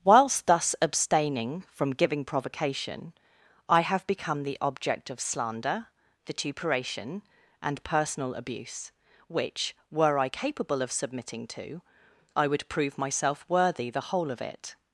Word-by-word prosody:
Whilst 250 +7 +9
thus 170 -1 +6
abstaining 150 -2 +2
from 140 -2 -1
giving 150 0 +2
provocation, 145 +5 -3 0.6
I 170 -1 +9
have 190 +2 0
become 155 -7 -1
the 140 -1 -4
object 140 0 -2
of 125 - -11
slander, 115 - -2 0.4
vituperation, 150 +4 -3 0.4
and 145 -2 -3
personal 155 -5 0
abuse, - - -8 0.4
which, - - -2 0.2
were 155 -2 +4
I 135 -1 +3
capable 150 - -2
of 125 - -3
submitting 115 -2 -4
to, 155 +5 -10 0.5
I 150 - +4
would 145 0 -1
prove 145 -3 -1
myself 140 +1 0
worthy 175 -9 +3
the 140 - -2
whole 170 0 -1
of 125 - -6
it. - - -9
145 Hz, 135 wpm, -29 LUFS, 135-170 Hz, 0.6 s, Whilst